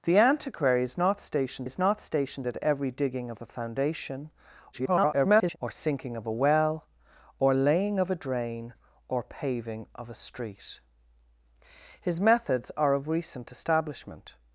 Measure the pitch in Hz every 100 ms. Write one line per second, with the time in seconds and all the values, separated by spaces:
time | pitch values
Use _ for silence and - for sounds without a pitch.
0 | - 185 240 294 269 - 139 123 127 -
1 | 180 202 - 147 135 - 131 - 190 214
2 | - 151 139 - 123 113 156 139 139 127
3 | 139 127 120 113 117 - 117 117 143 165
4 | - 135 151 _ - - - - 131 185
5 | - 143 139 214 180 - 120 - 156 143
6 | 123 117 113 113 139 156 156 156 _ _
7 | _ - - _ 135 135 139 165 202 202
8 | 180 180 139 123 120 117 117 - _ _
9 | - 127 - - 143 120 113 110 - -
10 | 120 113 - - 113 98 - - _ _
11 | _ _ _ _ _ _ - - - -
12 | - 165 208 233 - 127 - - 147 139
13 | 143 165 - 127 120 - - 160 156 139
14 | - 80 - - _